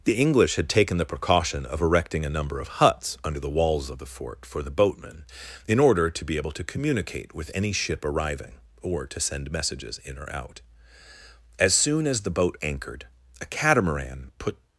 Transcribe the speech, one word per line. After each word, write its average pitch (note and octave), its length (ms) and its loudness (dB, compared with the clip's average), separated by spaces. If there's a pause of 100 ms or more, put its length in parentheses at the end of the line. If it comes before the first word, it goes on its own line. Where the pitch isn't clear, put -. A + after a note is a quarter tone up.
The A2+ 120 4
English B2+ 400 4
had E2 120 -2
taken G2+ 300 4
the E2 80 2
precaution D#2+ 580 2
of C2+ 160 -6
erecting E2 460 2
a D2 40 -4
number D2 300 -4
of - 200 -10
huts - 440 4
under D2 160 -4
the C#2+ 100 -4
walls D2+ 420 0
of C#2 80 -12
the - 80 -12
fort - 400 -12
for D2+ 160 -6
the C#2 80 -8
boatmen, F2 540 0 (420)
in A2 100 4
order G2+ 320 6
to - 160 -6
be D#2 120 -2
able D2+ 160 -4
to - 100 -8
communicate C3+ 720 -4
with E2 160 -10
any G#2 200 -2
ship - 340 -4
arriving, D2 480 -4 (300)
or D#2+ 240 -4
to - 120 -10
send C#2+ 320 -4
messages C2 540 -6
in C2+ 140 -12
or C#2+ 120 -12
out. - 300 -12 (960)
As F#2+ 160 6
soon D#3 320 2
as C3 160 0
the G2+ 100 -2
boat F2+ 280 0
anchored, C#2 460 -6 (340)
a - 60 -10
catamaran D2 920 0
put - 200 -6 (220)